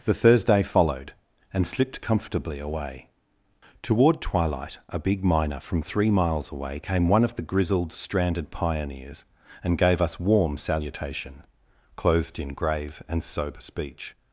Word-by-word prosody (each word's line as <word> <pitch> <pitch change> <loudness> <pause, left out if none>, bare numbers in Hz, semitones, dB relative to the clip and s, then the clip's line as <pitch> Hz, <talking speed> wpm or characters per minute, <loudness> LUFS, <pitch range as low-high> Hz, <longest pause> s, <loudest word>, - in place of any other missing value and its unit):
The - - +2
Thursday 115 -3 +6
followed 70 -7 +1 0.4
and 95 -3 +1
slipped 130 +8 0
comfortably 110 -8 -2
away. 70 -3 -7 0.7
Toward 135 +9 +5
twilight 85 -4 -2
a - - -4
big 95 0 -1
miner 80 -6 +1
from 80 +3 -3
three 105 +6 +1
miles 85 -7 +1
away 70 0 -7
came 90 +1 0
one 105 +6 +6
of 120 0 0
the - - -5
grizzled, 90 0 0
stranded 90 -5 -1
pioneers 75 -3 -5 0.4
and 85 -1 +1
gave 90 +1 +4
us 85 -1 0
warm 90 -6 +3
salutation, 70 -2 -4 0.5
clothed 80 0 +1
in 70 -1 -7
grave 75 -1 -3
and 85 -1 -3
sober 75 0 -2
speech. 70 -2 -7
85 Hz, 140 wpm, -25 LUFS, 75-95 Hz, 0.7 s, Thursday